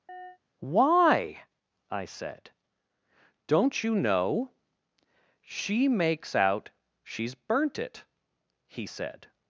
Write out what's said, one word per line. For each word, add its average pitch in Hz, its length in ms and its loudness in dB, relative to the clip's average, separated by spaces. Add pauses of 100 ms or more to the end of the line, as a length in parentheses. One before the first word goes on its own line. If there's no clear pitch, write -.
(600)
"Why?" 233 840 2 (460)
I 98 140 -4
said. - 460 -12 (960)
"Don't 208 360 2
you 226 140 -2
know?" 117 540 2 (920)
"She - 480 -2
makes 165 460 0
out 101 360 2 (340)
she's 117 320 -6
burnt 285 420 -2
it," - 280 -8 (600)
he - 180 -10
said. - 460 -10 (220)